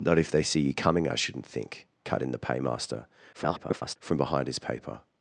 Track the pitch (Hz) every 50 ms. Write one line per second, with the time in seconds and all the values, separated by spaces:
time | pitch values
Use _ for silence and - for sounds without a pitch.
0 | - 80 85 82 80 - - 76 78 - - 78 71 67 65 - - 82 82 87
1 | 80 73 - - - - - - - - - - 55 - - - - _ _ _
2 | _ - - - - 65 62 - - - 62 64 67 65 60 - - - 60 55
3 | - _ _ - - - - - - 76 82 - - - - - - - - _
4 | - - 85 71 71 67 78 69 65 64 64 - - - 60 57 - - - -
5 | _ _ _ _